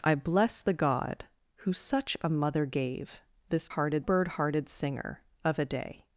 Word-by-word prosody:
I 155 0 +6
bless 185 +10 +3
the 195 - +2
God - - 0 0.3
Who 190 - -1
such 275 +8 0
a 165 - 0
mother 150 0 +2
gave 130 -2 -4 0.3
This 165 0 0
hearted 150 -1 0
bird 185 +3 +3
hearted 150 -3 0
singer 140 -4 -5 0.2
of 160 -1 +2
a 145 - +2
day. - - -6
155 Hz, 165 wpm, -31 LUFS, 145-175 Hz, 0.3 s, I